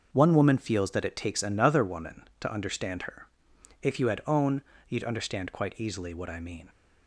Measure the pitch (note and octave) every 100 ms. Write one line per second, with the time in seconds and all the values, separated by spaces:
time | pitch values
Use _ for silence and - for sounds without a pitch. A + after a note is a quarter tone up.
0 | _ C3 D#3+ D#3 C#3+ C3 - G#2+ G2 G#2
1 | F#2+ - G#2+ - G2+ G#2 B2+ D3 G2 E2+
2 | D#2 - - _ - A2 G2 - G2 F#2
3 | - - - _ _ _ - _ C#3+ -
4 | B2 G2 - D3+ C#3 C#3 _ - _ A#2+
5 | A#2 A2 - G#2 F2+ - G2 - A2 F#2+
6 | F2 E2+ F2 E2 E2+ E2+ - _ _ _